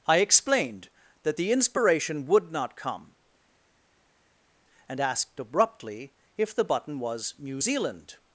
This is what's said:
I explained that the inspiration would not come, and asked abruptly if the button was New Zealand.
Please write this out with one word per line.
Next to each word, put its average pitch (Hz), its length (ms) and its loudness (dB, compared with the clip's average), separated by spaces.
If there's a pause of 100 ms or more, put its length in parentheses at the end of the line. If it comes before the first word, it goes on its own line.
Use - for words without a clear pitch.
I 160 100 6
explained 185 720 2 (340)
that 151 140 -2
the 180 160 -2
inspiration 165 760 2
would 175 240 4
not 143 260 -4
come, 92 380 -8 (1700)
and 135 120 -8
asked 131 400 -4
abruptly 127 760 -4 (220)
if 214 180 -2
the 233 100 0
button 143 340 -2
was 117 380 -6
New 135 240 -8
Zealand. 135 580 -4 (180)